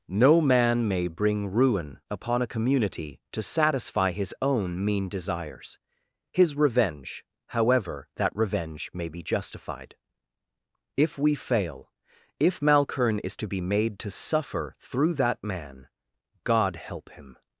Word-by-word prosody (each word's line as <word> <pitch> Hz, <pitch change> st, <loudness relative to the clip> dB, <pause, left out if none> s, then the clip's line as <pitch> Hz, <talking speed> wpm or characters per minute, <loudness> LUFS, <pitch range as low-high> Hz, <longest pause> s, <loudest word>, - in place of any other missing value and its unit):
"No 130 Hz, -, +6 dB
man 120 Hz, -4 st, +3 dB
may 90 Hz, -3 st, 0 dB
bring 105 Hz, +4 st, -1 dB
ruin 100 Hz, -, +1 dB
upon 120 Hz, +1 st, -2 dB
a 125 Hz, -, -1 dB
community 110 Hz, -, -2 dB
to 110 Hz, -, -4 dB
satisfy 130 Hz, -, +3 dB
his 100 Hz, +1 st, -2 dB
own 100 Hz, -10 st, -1 dB
mean 100 Hz, -2 st, -1 dB
desires, 85 Hz, -4 st, -5 dB, 0.5 s
his 180 Hz, -5 st, +4 dB
revenge, 120 Hz, -, 0 dB, 0.2 s
however 115 Hz, -3 st, 0 dB
that -, -, -1 dB
revenge 85 Hz, -8 st, -3 dB
may 85 Hz, -2 st, -5 dB
be 85 Hz, +2 st, -11 dB
justified. -, -, -5 dB, 1.0 s
If 150 Hz, +2 st, +2 dB
we 150 Hz, +1 st, +2 dB
fail, 90 Hz, -, -3 dB, 0.5 s
if 180 Hz, -2 st, +2 dB
Malkern 140 Hz, -6 st, +3 dB
is -, -, 0 dB
to 110 Hz, -, -4 dB
be 95 Hz, -1 st, -4 dB
made 105 Hz, +3 st, -1 dB
to 105 Hz, -, -5 dB
suffer 155 Hz, +9 st, +3 dB
through 150 Hz, +7 st, 0 dB
that 125 Hz, -4 st, 0 dB
man 75 Hz, -11 st, -8 dB, 0.6 s
God -, -, +2 dB
help -, -, -11 dB
him!" 70 Hz, -3 st, -19 dB
105 Hz, 135 wpm, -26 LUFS, 90-130 Hz, 1.0 s, No